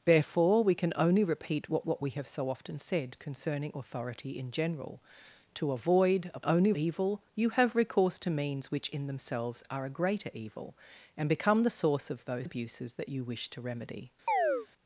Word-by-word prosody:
Therefore 170 +6 +6
we 190 -4 +5
can 175 -2 0
only 170 +7 +5
repeat 155 -3 -2
what 160 - 0
what 160 -3 -1
we 140 0 -2
have 140 -1 -7
so 135 -3 -3
often 130 +3 -6
said 140 -4 -3
concerning 145 +1 -5
authority 125 -1 -7
in 130 -1 -7
general: 160 +1 -4 0.5
"To 145 -3 -1
avoid 180 +6 +4
a - - -10
only 175 +7 +5
evil 190 +6 -1
you 230 +1 +2
have 245 -1 +4
recourse 195 -5 +3
to 180 - -2
means 145 -3 -2
which 145 -1 -2
in 140 -2 -6
themselves 120 -3 -4
are 135 0 -4
a 135 +3 -9
greater 195 +4 0
evil, 110 -2 -11 0.4
and 155 0 -1
become 210 +8 +4
the 240 - +4
source 145 -7 +1
of 120 - -8
those 125 0 -5
abuses 120 0 -7
that - - -7
you 135 -1 -5
wish 120 -2 -5
to - - -10
remedy. 120 0 -9
150 Hz, 180 wpm, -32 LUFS, 130-180 Hz, 0.5 s, Therefore